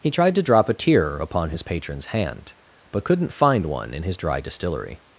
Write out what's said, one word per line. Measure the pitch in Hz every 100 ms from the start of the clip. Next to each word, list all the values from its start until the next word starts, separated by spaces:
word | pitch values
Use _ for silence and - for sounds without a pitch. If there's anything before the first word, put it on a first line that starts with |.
He | 156
tried | 143 175
to | 185
drop | 160 113 107
a |
tear | 113 - 135 76 73
upon | 78 92 82
his | 82
patron's | - 85 - 69 -
hand, | 110 80 - - - _ _ _
but | 104
couldn't | - 175 170
find | - 143 127 82
one | 67 57
in | 67
his | 87 87
dry | 82 69
distillery. | 69 - 90 69 50 - _